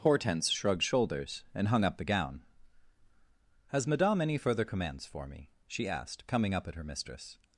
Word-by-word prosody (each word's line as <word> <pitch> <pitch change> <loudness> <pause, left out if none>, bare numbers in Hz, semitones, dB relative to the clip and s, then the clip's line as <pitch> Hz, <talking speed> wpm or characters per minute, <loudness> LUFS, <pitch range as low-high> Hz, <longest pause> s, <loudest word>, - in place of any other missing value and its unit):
Hortense 140 - +4
shrugged 95 -5 +2
shoulders, 70 -2 0
and 100 +2 0
hung 115 -1 +4
up 90 - +1
the - - -7
gown. 65 -2 -1 1.3
"Has 140 0 0
Madame 185 +5 +4
any 155 -1 +1
further 120 -5 +1
commands 90 - -5
for 70 -2 -10
me?" 70 0 -16 0.2
she - - -4
asked, - - -6
coming 110 -6 +1
up 90 - -2
at 85 - -9
her 85 - -10
mistress. 75 -2 -9
100 Hz, 175 wpm, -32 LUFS, -, 1.3 s, Hortense